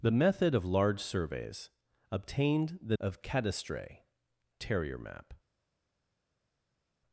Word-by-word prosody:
The 115 - +4
method 170 +5 +5
of 105 -6 +2
large 100 +2 +3
surveys 95 - -5 0.4
obtained 145 - +1
the 110 -1 0
of 100 -1 -4
Cadastre 115 -8 -3 0.6
(Terrier 70 -5 -2
map). - - -14
105 Hz, 95 wpm, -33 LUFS, 95-140 Hz, 0.6 s, method